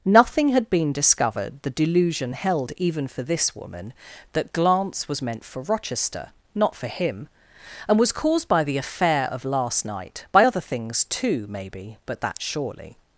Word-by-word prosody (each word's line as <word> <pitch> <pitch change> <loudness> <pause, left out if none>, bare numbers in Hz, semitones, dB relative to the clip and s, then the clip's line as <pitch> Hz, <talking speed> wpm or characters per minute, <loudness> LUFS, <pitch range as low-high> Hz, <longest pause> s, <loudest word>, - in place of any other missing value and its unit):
Nothing 235 +9 +6
had 255 -4 +2
been 165 -5 +1
discovered, 135 -4 +3
the 140 - -4
delusion 155 -2 +1
held 145 -2 -2
even 165 -6 -2
for 130 0 -8
this 165 +5 +1
woman, 90 +8 -13 0.4
that 155 - -3
glance 185 +1 +1
was 145 -1 -3
meant 115 -3 -6
for 130 - -11
Rochester, 220 +9 -3 0.3
not - - +1
for - - -7
him, - - -5 0.6
and 215 +1 +5
was 235 - +4
caused 320 +1 0
by 165 -2 +4
the 140 -2 -3
affair 145 0 +1
of 130 0 -8
last 130 -4 0
night, 100 -4 -10
by 195 +3 +9
other 235 -6 +3
things, 115 -7 -2
too, 215 - -2
maybe, 100 +1 -11
but - - -7
that - - -3
surely. - - -6
145 Hz, 170 wpm, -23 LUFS, 125-185 Hz, 0.6 s, by